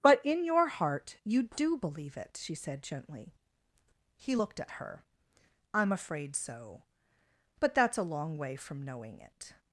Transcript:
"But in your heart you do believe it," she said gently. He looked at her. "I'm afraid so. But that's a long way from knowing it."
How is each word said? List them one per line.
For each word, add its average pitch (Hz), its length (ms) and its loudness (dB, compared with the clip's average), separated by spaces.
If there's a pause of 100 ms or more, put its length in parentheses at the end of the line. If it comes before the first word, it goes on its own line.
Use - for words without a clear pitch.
"But 285 220 10
in 320 200 2
your 330 240 6
heart 147 580 -2
you 240 180 2 (120)
do 311 220 2
believe 151 400 -6
it," - 240 -12
she - 140 -8
said 143 280 -8
gently. 139 520 -12 (800)
He 262 200 -2
looked 220 260 0
at - 120 -10
her. - 340 -12 (680)
"I'm 202 200 2
afraid 147 420 -6
so. 117 480 -10 (800)
But 285 160 2
that's 240 220 4
a 202 60 0
long 156 320 -4
way 135 200 -6
from 139 260 -10
knowing 120 380 -12
it." - 340 -20 (180)